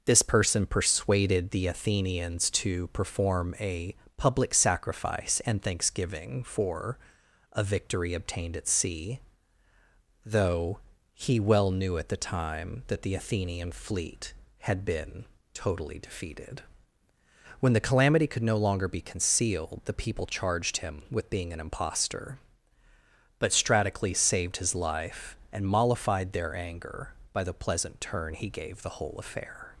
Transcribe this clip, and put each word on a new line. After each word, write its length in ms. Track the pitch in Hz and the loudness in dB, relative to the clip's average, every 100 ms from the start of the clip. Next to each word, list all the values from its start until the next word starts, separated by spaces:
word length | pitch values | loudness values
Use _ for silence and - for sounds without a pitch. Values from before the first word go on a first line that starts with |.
This 180 | - 120 | 8 6
person 420 | - 110 101 107 | 8 6 6 2
persuaded 840 | 95 101 - - - 101 98 92 90 | 2 2 2 2 4 4 6 2 2
the 160 | 98 92 | 0 0
Athenians 840 | - - 101 92 90 87 85 - | 0 0 0 0 -2 -4 -2 0
to 360 | - 101 90 87 | 2 0 -2 -2
perform 640 | - 98 - 98 92 87 87 | -4 -2 2 2 2 0 -2
a 360 | 101 87 87 - - - | -4 -4 -6 -10 -16 0
public 380 | 135 131 127 | 2 2 2
sacrifice 880 | - - 87 - - - - - - | 4 4 2 -2 -4 -4 -4 -2 -2
and 160 | - 104 | 0 0
thanksgiving 800 | 104 87 - - 87 80 85 131 | -2 -2 -2 -2 -4 -6 -8 -8
for 540 | 123 - 95 80 90 135 - _ _ _ _ | -6 -2 0 -2 -6 -8 -14 _ _ _ _
a 100 | - | -4
victory 520 | 101 98 - 95 87 | -2 -2 -2 -2 -2
obtained 420 | 87 - - 85 82 | -4 -6 -6 -6 -6
at 100 | - | 0
sea, 520 | - 98 82 92 131 - _ _ _ _ _ _ _ _ _ | 2 0 -4 -8 -10 -12 _ _ _ _ _ _ _ _ _
though 540 | 107 107 92 85 85 104 - _ _ | 0 4 4 2 -2 -4 -12 _ _
he 260 | _ - 117 | _ 2 2
well 300 | 101 104 98 | 6 6 6
knew 300 | 92 95 85 | 2 0 -2
at 100 | - | -2
the 80 | - | -4
time 640 | - 90 80 78 87 123 - | -4 -4 -4 -4 -8 -10 -6
that 160 | 101 | -4
the 100 | 98 | -2
Athenian 580 | 95 - 107 90 87 87 | -4 -2 -2 -2 -4 -6
fleet 600 | - - 95 80 - - - - _ | -8 -4 -4 -4 -10 -14 -14 -20 _
had 240 | - 95 | -2 -2
been 400 | 101 80 76 76 - _ _ | 0 -4 -4 -12 -16 _ _
totally 460 | - 104 92 73 78 | -6 -4 -2 -6 -10
defeated. 640 | - - 85 - - 139 - - _ _ _ _ _ _ - - | -12 -12 -10 -12 -12 -14 -16 -20 _ _ _ _ _ _ -20 2
When 140 | 131 | 4
the 60 | 110 | 6
calamity 460 | - 131 139 160 | 6 6 8 6
could 180 | 151 - | 4 2
no 140 | 113 110 | 0 2
longer 300 | 104 98 92 | 2 2 0
be 140 | 95 | -4
concealed, 800 | - 90 - - 117 90 80 - | -8 -2 2 4 2 0 -4 -8
the 80 | - | -8
people 320 | - 120 - | -4 -4 -4
charged 520 | 90 - 95 85 87 - | -6 -2 -2 0 -2 -4
him 260 | 82 76 - | -6 -10 -6
with 180 | 113 - | -6 -2
being 240 | 104 85 | -4 -4
an 60 | 82 | -8
impostor: 800 | 80 - 80 - - - - 135 - _ _ _ _ _ _ _ _ _ | -8 -4 -4 -2 -2 -4 -10 -14 -18 _ _ _ _ _ _ _ _ _
but 140 | 107 | 2
Stratocles 680 | - - 110 98 - 98 90 | 4 6 4 4 0 -2 2
saved 400 | - 95 87 - | 2 2 0 -2
his 160 | 87 | -2
life 640 | 92 85 78 85 - - - - | 0 -2 -2 -6 -10 -16 -18 -10
and 140 | 101 98 | -4 2
mollified 640 | 101 120 120 - 98 95 | 4 4 2 0 0 -2
their 220 | 92 82 | -4 -4
anger 580 | 87 87 85 - - - - - | -6 -8 -10 -10 -12 -12 -16 -6
by 100 | 101 | -4
the 100 | 92 | -4
pleasant 480 | - - 85 - - | -4 -2 -2 -2 -8
turn 320 | - 95 80 | -6 -4 -4
he 160 | 85 104 | -6 -8
gave 320 | - 80 - | -8 -10 -10
the 160 | - - | -10 -8
whole 200 | 76 - | -8 -8
affair. 480 | - - - - - - | -8 -8 -10 -14 -18 -18